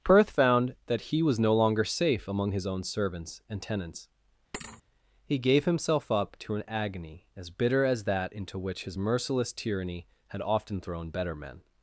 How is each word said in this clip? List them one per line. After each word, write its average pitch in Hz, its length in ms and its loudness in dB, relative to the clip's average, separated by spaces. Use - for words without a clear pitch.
Perth 202 280 8
found 123 440 4
that 117 220 -2
he 156 120 0
was 139 180 2
no 110 140 4
longer 110 300 4
safe 139 440 0
among 101 240 0
his 95 140 -2
own 95 180 -4
servants 90 640 -4
and 104 140 -8
tenants. 92 480 -8
He 143 120 -2
gave 131 280 4
himself 165 460 0
up 101 280 0
to - 160 -4
an 104 120 -4
agony 95 680 -6
as 87 160 -14
bitter 131 340 2
as 123 180 0
that 95 300 -2
into 98 260 -8
which 92 260 -6
his 87 120 -8
merciless 120 560 -2
tyranny 90 560 -4
had 98 120 -8
often 104 380 -2
thrown 85 320 -8
better 87 240 -4
men. 71 260 -14